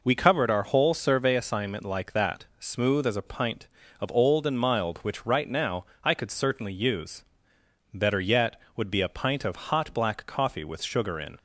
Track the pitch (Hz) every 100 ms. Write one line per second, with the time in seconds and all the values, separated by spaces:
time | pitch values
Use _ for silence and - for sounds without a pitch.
0 | 123 123 175 180 117 104 101 135 151 160
1 | - 135 131 127 - 107 101 104 101 95
2 | 92 107 98 - - _ - - 123 143
3 | 127 101 - - 117 - - _ - -
4 | 101 120 127 156 151 127 127 117 87 80
5 | 107 - 113 135 - 135 131 90 - _
6 | 147 165 113 - 135 - 104 95 120 98
7 | 71 - _ _ _ _ _ _ _ 95
8 | 104 98 92 120 117 - - - 101 98
9 | 90 - 131 139 104 87 - 156 151 -
10 | 110 104 - - 135 - 78 80 - 123
11 | 98 82 73 76